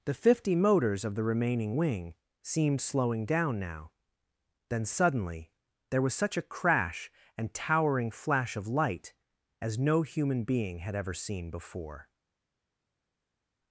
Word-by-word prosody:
The 140 - -1
fifty 230 - +4
motors 170 - +4
of 105 -2 -4
the 110 - -1
remaining 115 +1 0
wing 100 - -1 0.3
seemed 145 -4 +1
slowing 120 -5 0
down 155 -8 +1
now 85 -3 -9 0.8
then 115 -2 -2
suddenly 100 - 0 0.4
there 130 0 +2
was 135 -1 +1
such 205 -3 -1
a - - +1
crash - - +1 0.3
and 110 -1 -5
towering 145 -7 +2
flash 130 0 0
of 105 0 -6
light 130 - -1 0.5
as 110 0 -4
no 155 +5 +3
human 140 -4 -1
being 105 -8 -2
had 100 +4 -6
ever 95 -2 -4
seen 85 -1 -6
before! 80 -4 -11
115 Hz, 135 wpm, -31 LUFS, 100-150 Hz, 0.8 s, fifty